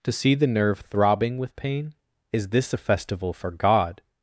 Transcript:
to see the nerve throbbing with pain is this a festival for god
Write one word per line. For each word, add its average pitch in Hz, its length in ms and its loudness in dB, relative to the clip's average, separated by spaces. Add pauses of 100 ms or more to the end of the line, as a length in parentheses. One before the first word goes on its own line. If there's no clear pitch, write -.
to - 80 -4
see 139 240 2
the 143 120 2
nerve 104 320 2
throbbing 104 580 2
with 127 180 -8
pain 143 380 -6 (380)
is 104 180 -4
this 117 260 0
a 117 40 -2
festival 95 560 -2
for - 180 -8
god 90 500 0 (220)